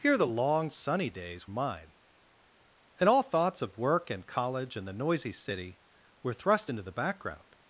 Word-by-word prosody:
Here 285 -1 +6
the - - +5
long, 145 +7 +2
sunny 175 +8 -1
days 90 +1 -11
mine, 100 - -4 1.1
and 180 - +7
all 265 +5 +9
thoughts 180 - +1
of 110 -4 -5
work 165 +8 +2
and 95 -3 -6
college 125 0 -3
and 105 -3 -7
the 95 - -8
noisy 135 - -1
city 90 -2 -6 0.4
were 125 -2 -2
thrust 215 - +3
into 110 - -4
the 95 0 -12
background. - - -5
130 Hz, 170 wpm, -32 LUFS, -, 1.1 s, all